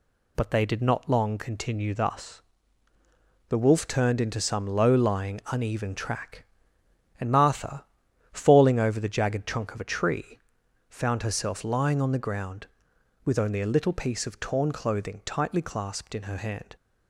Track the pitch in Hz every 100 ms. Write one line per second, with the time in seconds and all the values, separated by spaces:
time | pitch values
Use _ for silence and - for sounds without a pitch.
0 | _ _ _ - 113 113 107 113 123 123
1 | - 123 107 107 - 107 - 107 104 104
2 | 107 - - - _ _ _ _ _ _
3 | _ _ _ _ _ 117 127 160 - 135
4 | 123 120 110 104 - 107 98 101 113 127
5 | 117 98 98 101 - 123 113 110 101 95
6 | - - - - - _ _ _ _ _
7 | _ _ 120 135 147 - - 139 _ _
8 | _ _ _ - - 143 135 123 110 110
9 | 107 - 107 107 - 120 104 113 - -
10 | 175 - - - _ _ _ _ _ -
11 | 123 117 113 - 107 98 113 117 143 143
12 | 135 131 117 101 95 95 - _ _ _
13 | _ _ - 120 107 101 101 139 180 180
14 | 131 110 - - - 135 147 139 120 104
15 | 98 98 - - 147 175 - 113 98 -
16 | - 110 101 98 110 101 - - _ _